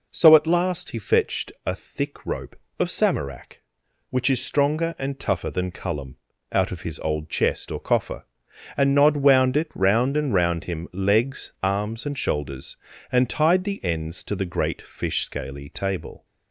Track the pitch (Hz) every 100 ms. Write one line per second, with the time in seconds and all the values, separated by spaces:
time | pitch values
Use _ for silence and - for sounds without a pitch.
0 | _ - 160 156 160 170 185 180 - 113
1 | - 101 - - - - - 95 - -
2 | 143 - - 71 65 - _ _ 175 -
3 | 208 120 69 64 - - _ _ _ _
4 | _ 127 - 127 - 147 143 156 165 -
5 | 139 135 - 92 80 82 90 - 92 76
6 | 67 - _ _ _ 107 92 90 85 73
7 | 80 78 78 - 95 69 - 76 - 117
8 | - 60 _ _ _ - - - 139 139
9 | 147 147 139 131 131 135 165 - 95 110
10 | 127 147 151 95 87 85 85 82 82 95
11 | 98 110 69 - - _ 95 98 107 113
12 | 147 143 - 76 71 65 - - - -
13 | - 127 127 - 156 185 185 196 90 80
14 | 80 80 - 95 90 82 78 - - -
15 | 85 - - 73 67 69 71 - 98 92
16 | 76 - _ _ _